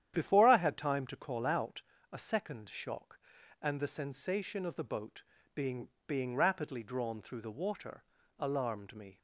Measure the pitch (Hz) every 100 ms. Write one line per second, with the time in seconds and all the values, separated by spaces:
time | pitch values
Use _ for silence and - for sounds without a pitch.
0 | _ 165 - 196 233 226 165 - 151 139
1 | 131 - - 120 123 160 107 - _ _
2 | _ - - 214 - 120 104 - - 113
3 | - - - - - - 151 143 143 -
4 | 143 135 - 196 190 202 180 - 107 113
5 | 107 - - _ _ - 135 123 113 _
6 | - 139 127 123 175 185 151 127 107 127
7 | 117 110 - 120 110 107 190 202 - -
8 | _ _ _ - 139 139 123 107 101 110
9 | 101 92